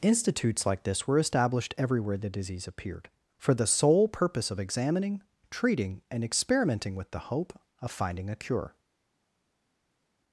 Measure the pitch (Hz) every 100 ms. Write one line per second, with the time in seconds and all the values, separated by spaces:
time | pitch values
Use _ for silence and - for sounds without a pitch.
0 | 107 113 - - 117 110 98 98 101 95
1 | - 143 156 139 120 123 - - 123 123
2 | 104 98 104 98 92 90 90 - 98 82
3 | - _ _ _ - 120 110 - 147 170
4 | 214 - 175 131 - 101 95 - 135 175
5 | 196 202 _ _ _ - 247 196 95 92
6 | _ 120 113 - - 262 202 107 104 95
7 | 92 101 - 131 180 - _ _ 123 -
8 | 92 87 98 107 - 117 - _ _ _
9 | _ _ _ _ _ _ _ _ _ _
10 | _ _ _